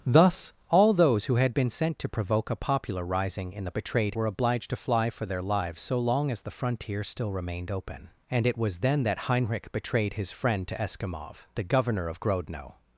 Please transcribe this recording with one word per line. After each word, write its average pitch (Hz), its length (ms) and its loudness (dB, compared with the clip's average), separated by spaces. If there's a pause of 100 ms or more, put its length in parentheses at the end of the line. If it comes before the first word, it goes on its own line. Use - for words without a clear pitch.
Thus 165 480 6 (160)
all 208 240 6
those 147 320 6
who 127 100 2
had 123 180 4
been 127 160 2
sent 160 300 -2
to - 100 -4
provoke 110 400 0
a 120 60 0
popular 104 500 -2
rising 92 480 -2
in 98 120 -6
the 92 120 -4
betrayed 107 440 -2
were 110 140 0
obliged 120 440 -2
to 127 60 0
fly 113 340 0
for - 160 -6
their 92 160 -2
lives 92 380 -2
so 123 180 -2
long 131 320 0
as 117 100 -4
the - 100 -10
frontier 110 520 -4
still - 280 -4
remained 90 400 -4
open, - 380 -8 (220)
and 120 160 0
it 123 100 0
was 104 220 -2
then 135 260 2
that 101 140 0
Heinrich 120 520 0
betrayed 110 440 -2
his 101 180 -4
friend 101 340 0
to - 80 -6
Eskimov, 87 720 -6 (100)
the 110 80 -4
Governor 107 460 0
of 80 100 -6
Grodno. 82 560 -4 (220)